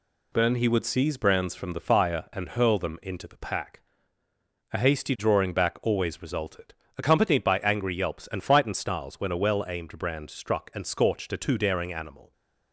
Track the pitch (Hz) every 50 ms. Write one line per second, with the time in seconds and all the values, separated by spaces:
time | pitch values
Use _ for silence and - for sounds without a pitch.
0 | _ _ _ _ _ _ _ 117 113 120 127 123 120 117 117 113 - - - 123
1 | 135 156 143 - - 98 95 92 92 90 - - - 90 85 - - - 117 107
2 | 92 87 85 80 - - - 98 90 80 - 120 120 117 107 95 90 80 80 -
3 | - 95 92 90 - 87 - _ - - 101 85 73 - - _ _ _ _ _
4 | _ _ _ _ _ _ _ _ _ _ _ _ _ _ - 101 117 139 143 -
5 | - - 131 - 104 110 104 101 95 92 85 92 90 87 - - - 113 107 95
6 | 92 85 78 - 87 82 87 82 80 - - - - _ _ _ _ _ _ -
7 | - 139 160 160 220 - 156 123 - 101 92 98 - 104 104 104 95 95 90 87
8 | 92 82 - - - - - 101 - - 139 143 135 113 98 - - 107 95 80
9 | 67 71 - - 101 92 87 87 98 107 104 101 92 87 90 87 85 82 - 78
10 | 90 87 82 78 78 76 - - - - 101 85 - - - 104 92 - - -
11 | 123 104 90 - - - 104 - - - 127 101 107 98 95 87 87 90 87 82
12 | 80 76 69 67 - _ _ _ _ _ _ _ _ _